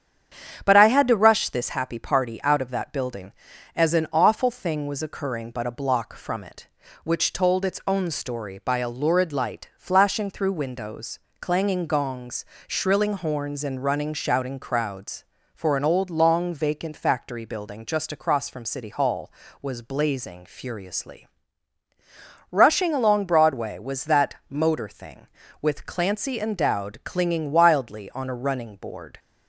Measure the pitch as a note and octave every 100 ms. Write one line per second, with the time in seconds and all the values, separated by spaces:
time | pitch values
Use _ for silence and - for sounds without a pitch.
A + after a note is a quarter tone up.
0 | _ _ _ - - - - G3+ G#3+ C4+
1 | B3 G#3+ A3 G#3+ - B2+ - C3 C3 A#2
2 | - C3+ A#2+ A2+ C#3+ D3 B2 A#2+ - C3+
3 | B2+ G#2 F#2 _ - - - - E3 E3
4 | D#3+ E3 F#3 G#3+ B3+ - E3+ D3+ C#3+ C#3+
5 | D3+ - C#3 A#2 A#2 B2 A#2+ A#2+ C3+ B2+
6 | A2 - - A2 F#2+ - - _ - -
7 | - E3 - - F3+ F#3 F#3 - - G3
8 | F3+ - - A#2 G#2 F#2+ - B2+ A#2+ B2
9 | D3 F3+ F3+ C#3 A#2 F#2+ - _ - F#3
10 | G3+ - G3+ - G3 F3+ C3+ A#2+ G#2+ A2
11 | A#2+ - _ _ - F3+ G3+ F3+ E3 D3+
12 | C#3 B2+ B2 - - - - - F#3 G3+
13 | G#3 G3+ D#3+ D3+ C#3+ C#3+ C#3+ C3 C3+ D3
14 | D3 D3+ - C3 B2+ C3+ - A#2 A2 G2
15 | - - _ _ _ _ D#3+ C#3 D3 F3+
16 | F#3 D#3+ E3 E3+ F3+ D3+ D3+ D3+ D#3+ D3+
17 | D#3 B2+ - A#2+ A2+ A2 G#2 G#2+ A2+ D#3
18 | - C#3+ - C#3+ - B2+ A#2 C3+ A2 -
19 | C3+ F#2 D#2+ _ - - C#3 A#2+ A#2 C3+
20 | D3+ C3+ G#2+ F2+ F2+ - B2 A2 F#2 -
21 | - C#2+ _ _ _ _ _ _ _ _
22 | _ - - - _ F#3 C4 - F4 D4
23 | A3 G#3 F3+ E3 D#3 C3 A2 F#2 A2+ C3+
24 | D3+ D3 C#3 - _ C#3 D#3+ D3+ G#2 -
25 | E2 - - _ - - D#3 D3 - -
26 | F3+ G#3+ - B3+ A3 G3+ C#3+ G#2 G2+ -
27 | - F3+ F3 E3+ D3+ D#3 E3+ D3 A#2 A2
28 | G2 C3 C3 B2 C3+ C3 A#2 G#2 G#2+ F#2+
29 | E2 - _ _